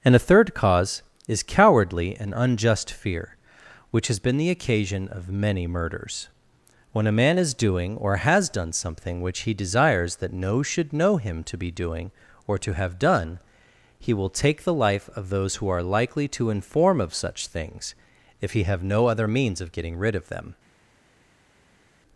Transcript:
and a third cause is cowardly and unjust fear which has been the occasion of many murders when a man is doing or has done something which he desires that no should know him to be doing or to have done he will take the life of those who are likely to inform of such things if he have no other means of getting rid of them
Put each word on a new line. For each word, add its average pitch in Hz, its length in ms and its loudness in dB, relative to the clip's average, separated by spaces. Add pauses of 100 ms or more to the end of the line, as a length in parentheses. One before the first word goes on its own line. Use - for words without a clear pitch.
and 123 120 8
a 120 40 8
third 196 360 6
cause 92 480 2 (240)
is 113 160 -4
cowardly 98 760 4
and 101 140 -6
unjust 113 560 2
fear - 460 -6 (540)
which - 180 0
has 107 100 0
been 127 200 0
the 165 120 2
occasion 101 640 -2
of 92 180 -10
many 98 360 0
murders - 600 -6 (640)
when 107 140 0
a 107 60 4
man 135 260 4
is 156 160 0
doing 95 440 0
or 98 180 0
has 175 320 2
done 85 240 -6
something 87 480 -6
which 90 200 -4
he 113 140 -4
desires 101 600 0
that 85 160 -6
no 95 300 -2
should 151 320 -4
know 175 240 2
him 85 260 -6
to - 140 -10
be 87 120 -4
doing 85 420 -6 (360)
or 101 120 0
to 104 120 -4
have 90 260 -4
done 92 420 0 (580)
he - 160 -2
will 95 160 0
take - 340 0
the 180 100 0
life 104 400 0
of 98 140 -10
those 98 280 -2
who 104 120 -4
are 87 140 0
likely 113 460 0
to 117 220 -2
inform 151 500 2
of 87 140 -4
such - 340 -8
things - 460 -10 (460)
if - 140 -6
he 110 80 2
have 90 200 0
no 104 240 2
other 110 220 0
means 110 320 0
of 87 120 -10
getting 82 260 -8
rid 104 180 -2
of 85 120 -6
them 82 260 -12 (1600)